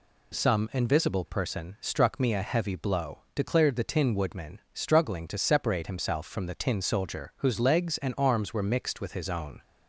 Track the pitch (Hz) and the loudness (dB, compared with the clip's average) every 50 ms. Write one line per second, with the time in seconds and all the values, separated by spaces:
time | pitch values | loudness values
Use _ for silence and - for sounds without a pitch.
0 | _ _ _ _ _ _ - - - 131 113 104 107 - - 131 123 110 135 160 | _ _ _ _ _ _ -8 0 2 2 4 4 2 0 0 -2 2 4 4 4
1 | - 151 92 95 87 _ - 101 90 - - 85 82 85 101 _ - - - - | 4 2 0 0 -2 _ -2 -4 -2 -2 -4 -6 -8 -8 -12 _ -10 -6 2 4
2 | 127 110 - - 131 120 107 98 92 - - 120 98 104 92 87 - 104 98 87 | 4 4 4 0 0 2 2 0 -2 0 0 0 0 0 -4 -2 0 0 0 0
3 | 82 73 78 - _ _ _ - 139 - - 165 160 147 120 120 117 - - 156 | -2 -4 -10 -14 _ _ _ -4 -4 2 4 4 4 4 2 0 -4 0 0 2
4 | 143 127 110 98 98 90 - 92 80 76 87 - _ _ _ - - - 156 160 | 2 2 2 0 0 -2 -4 -8 -10 -10 -12 -16 _ _ _ -10 0 4 4 4
5 | 165 - 95 85 82 - - 101 - - 151 147 - 120 98 85 82 - 95 87 | 4 4 -4 -6 -6 -6 -6 -4 2 2 2 2 4 2 0 0 -2 -4 -6 -4
6 | - - 85 80 78 - - 107 92 87 87 _ - 135 113 98 92 - - 101 | -2 -2 -2 -2 -4 -6 -6 -4 -4 -4 -4 _ -2 0 0 0 0 0 0 0
7 | 95 - - - 71 - _ _ - 131 107 110 117 131 156 180 175 170 - - | 0 -2 -6 -8 -8 -10 _ _ 0 0 2 2 2 4 4 2 2 -2 -4 -4
8 | - 131 - - 139 135 120 110 104 - - 110 98 101 117 127 _ - - - | -4 -4 -2 2 2 2 4 2 0 -2 -2 -2 0 0 0 0 _ -6 -6 -6
9 | 104 87 - 95 80 95 90 85 78 73 - - _ _ _ _ _ | -6 -4 -4 -4 -4 -2 -4 -4 -4 -6 -10 -16 _ _ _ _ _